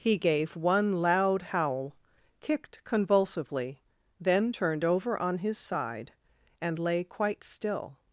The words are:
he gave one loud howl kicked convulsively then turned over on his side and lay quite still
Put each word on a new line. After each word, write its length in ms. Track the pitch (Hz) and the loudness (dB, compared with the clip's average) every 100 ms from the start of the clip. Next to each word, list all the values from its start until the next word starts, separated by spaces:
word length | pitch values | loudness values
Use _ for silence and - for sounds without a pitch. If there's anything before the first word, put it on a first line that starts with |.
he 160 | 226 202 | 2 2
gave 380 | 175 151 156 | 2 2 -2
one 440 | 170 170 196 208 185 | -2 2 4 2 2
loud 440 | 170 180 196 190 185 | 4 4 4 2 0
howl 400 | 180 151 131 139 - _ _ _ _ | 0 0 -2 -6 -12 _ _ _ _
kicked 440 | - - - - | -4 -4 -4 -20
convulsively 960 | - 220 196 202 190 - 143 135 127 139 _ _ _ _ | -2 -2 4 4 4 -4 -4 -6 -6 -10 _ _ _ _
then 320 | 180 185 226 | 2 2 2
turned 340 | - 170 156 | 0 0 2
over 340 | 165 180 233 233 | 2 0 0 -2
on 200 | 180 180 | -2 -2
his 200 | 208 220 | -4 -6
side 540 | - 170 117 113 110 _ _ _ _ _ | -6 -4 -4 -8 -12 _ _ _ _ _
and 200 | 170 165 | -6 -2
lay 240 | 170 175 | 0 -2
quite 400 | 180 - 208 - | -4 -4 -4 -2
still 540 | - - 208 175 101 139 _ | -10 -6 -4 -4 -8 -16 _